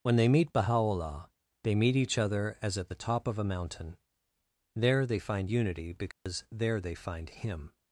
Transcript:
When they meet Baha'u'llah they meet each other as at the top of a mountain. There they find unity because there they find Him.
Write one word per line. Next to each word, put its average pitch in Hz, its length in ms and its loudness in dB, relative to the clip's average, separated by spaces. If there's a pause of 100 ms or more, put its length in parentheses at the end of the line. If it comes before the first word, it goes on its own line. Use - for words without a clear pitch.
When 120 120 4
they 117 120 6
meet 147 240 4
Baha'u'llah 98 760 0 (340)
they 107 120 0
meet 120 200 4
each 131 220 0
other 104 420 0
as 101 160 -2
at 95 140 -4
the 90 60 -8
top 117 320 -4
of 107 100 -2
a 107 60 -2
mountain. 87 540 -4 (760)
There 127 300 2
they 117 140 0
find 98 320 -4
unity 90 440 -2
because - 600 -8
there 113 280 -2
they 87 140 -6
find 82 340 -8
Him. 82 440 -8 (200)